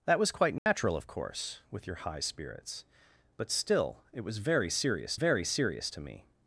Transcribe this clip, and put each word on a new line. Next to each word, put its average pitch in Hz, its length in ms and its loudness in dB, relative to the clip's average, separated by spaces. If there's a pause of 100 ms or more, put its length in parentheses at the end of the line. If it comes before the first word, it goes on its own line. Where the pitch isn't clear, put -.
That 170 140 6
was 208 120 4
quite 165 240 4
natural, 107 420 4
of 71 100 -4
course, - 520 -6 (100)
with - 160 -8
your 95 120 -4
high 80 240 -6
spirits, - 640 -8 (520)
but 113 140 -4
still 90 500 2 (120)
it 127 80 -6
was 107 180 -6
very 120 300 2
serious 95 480 0
very 143 300 2
serious 85 480 0
to 76 100 -12
me. 57 240 -12 (220)